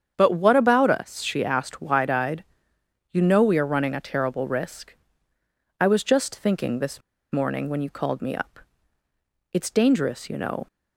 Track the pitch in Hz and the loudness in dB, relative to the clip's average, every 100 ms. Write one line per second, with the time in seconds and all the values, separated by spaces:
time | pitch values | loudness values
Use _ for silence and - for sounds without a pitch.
0 | _ - 190 175 196 269 240 240 262 - | _ 2 2 6 4 6 4 4 4 0
1 | - - - 143 120 131 - - - 135 | -4 -10 -6 -4 -2 -2 -4 -14 -2 0
2 | 131 127 127 160 - _ _ _ _ _ | 0 -2 -2 -6 -12 _ _ _ _ _
3 | _ 180 180 196 226 160 143 143 139 135 | _ 0 4 4 4 2 0 -2 -2 -6
4 | - 139 131 127 135 131 - - - _ | -6 -4 -2 -4 -4 -4 -6 -12 -20 _
5 | _ _ _ _ _ _ _ _ 185 208 | _ _ _ _ _ _ _ _ 2 2
6 | - 269 - - 208 190 131 120 139 - | 2 2 2 -2 -2 0 -2 -4 -4 -8
7 | _ _ _ 143 135 131 139 147 143 - | _ _ _ -2 -2 -4 -4 -4 -6 -6
8 | 143 131 131 - - - _ _ _ _ | -4 -4 -6 -6 -8 -12 _ _ _ _
9 | _ _ _ _ _ 180 - - 247 233 | _ _ _ _ _ -6 -2 2 4 4
10 | 131 - - - - - - _ _ | 0 -6 -10 -8 -6 -8 -12 _ _